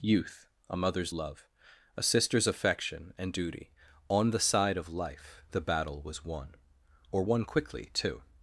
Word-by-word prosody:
Youth, 105 0 +2 0.2
a - - -6
mother's 90 -1 0
love, 75 -4 -7 0.5
a - - -6
sister's - - +6
affection 85 +3 0
and 95 0 -4
duty, 85 -2 -5 0.4
on 105 +3 +5
the 115 - +1
side 100 -1 +5
of 85 -2 -5
life, 80 -3 -8
the - - -1
battle 75 -2 -1
was 75 +2 -9
won, 80 -4 -8 0.6
or 95 -1 +1
won 115 +1 +2
quickly, - - -3
too. 70 - -1
85 Hz, 155 wpm, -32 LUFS, 80-100 Hz, 0.6 s, sister's